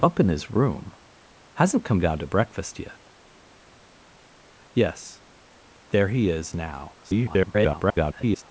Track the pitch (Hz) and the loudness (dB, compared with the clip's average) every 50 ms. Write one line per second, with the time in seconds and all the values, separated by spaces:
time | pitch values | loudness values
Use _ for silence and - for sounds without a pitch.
0 | - 175 - - 147 95 80 73 - - - 107 139 127 71 - - - - - | 2 2 4 2 2 2 2 -2 -4 -4 0 0 0 0 -2 -6 -10 -16 -20 -20
1 | - - - - - - - - - - - - 160 190 - 254 - - 104 90 | -20 -20 -20 -20 -20 -20 -20 -20 -20 -20 0 0 2 2 2 -2 0 0 0 2
2 | 82 82 80 76 78 71 - 98 107 - - - - - - - - - - - | 2 0 0 -2 -6 -2 0 0 0 0 -4 -10 -10 -10 -12 -12 -14 -14 -14 -20
3 | - - - - - - - - - - - - - - - - - - - - | -20 -20 -20 -20 -20 -20 -20 -20 -20 -20 -20 -20 -20 -20 -20 -20 -20 -20 -20 -20
4 | - - - - - - - - - - - - - - - 120 110 82 - - | -20 -20 -20 -20 -20 -20 -20 -20 -20 -20 -20 -20 -20 -2 2 2 2 2 0 -10
5 | - - - - - - - - - - - - - - - - - - - 101 | -16 -18 -20 -20 -20 -20 -20 -20 -20 -20 -20 -20 -20 -20 -20 -20 -8 0 2 2
6 | 101 98 120 127 110 92 82 80 80 - - 85 82 80 73 67 73 - - - | 2 4 2 2 2 2 2 0 -4 -6 -6 -6 -6 -8 -10 -12 -14 -16 -18 -20
7 | - - 98 110 123 117 - 98 92 104 - 104 104 80 73 80 92 95 - 98 | -6 -2 0 0 0 2 2 0 0 2 2 2 2 2 0 0 -4 -2 0 0
8 | 78 76 - - - 117 98 - - - | -2 -2 -4 -4 -2 -2 -2 -2 -4 -20